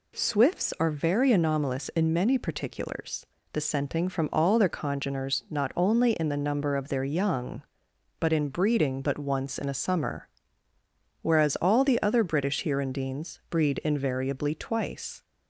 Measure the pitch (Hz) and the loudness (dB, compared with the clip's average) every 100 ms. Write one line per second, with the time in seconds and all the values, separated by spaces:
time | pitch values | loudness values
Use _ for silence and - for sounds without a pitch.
0 | _ - - 202 269 - - - 160 147 | _ -8 -2 4 4 4 -8 0 -2 2
1 | 165 202 269 202 160 156 143 127 - - | 0 2 4 4 4 2 0 -2 -2 0
2 | 160 165 202 262 - - 143 - - - | 2 2 2 2 -2 -4 -8 -6 -6 -6
3 | - - - _ _ 151 - 147 139 165 | -8 -12 -14 _ _ -6 -2 -2 -2 -2
4 | 180 - 175 - 170 226 196 - 143 139 | -2 -2 -2 2 2 4 2 0 -4 -4
5 | 139 139 135 - - 147 139 - 185 226 | -4 -4 -4 -6 -4 -4 -2 0 2 4
6 | 247 - 160 143 143 147 143 139 135 135 | 2 2 0 0 0 0 0 -2 -2 -2
7 | 135 160 202 131 123 - - _ _ _ | 0 0 0 -2 -4 -10 -14 _ _ _
8 | _ _ 160 156 147 131 202 233 143 131 | _ _ 0 2 0 0 2 2 2 0
9 | 135 139 139 135 135 - 143 139 - 180 | -2 -2 -2 -2 -2 -4 -4 -4 0 0
10 | 127 - - _ _ _ _ _ _ _ | 0 -6 -14 _ _ _ _ _ _ _
11 | _ _ 170 160 151 - 180 233 269 247 | _ _ 2 4 2 2 2 4 4 2
12 | 208 233 185 151 139 143 160 139 135 131 | 2 0 2 0 0 -2 -2 -2 -2 -4
13 | 135 135 170 - _ 165 151 139 156 147 | -4 -6 -8 -14 _ 0 2 0 0 0
14 | 131 127 131 135 147 156 - 226 185 127 | 0 0 -2 -2 -2 -4 -4 -4 -4 -8
15 | - - _ _ | -12 -14 _ _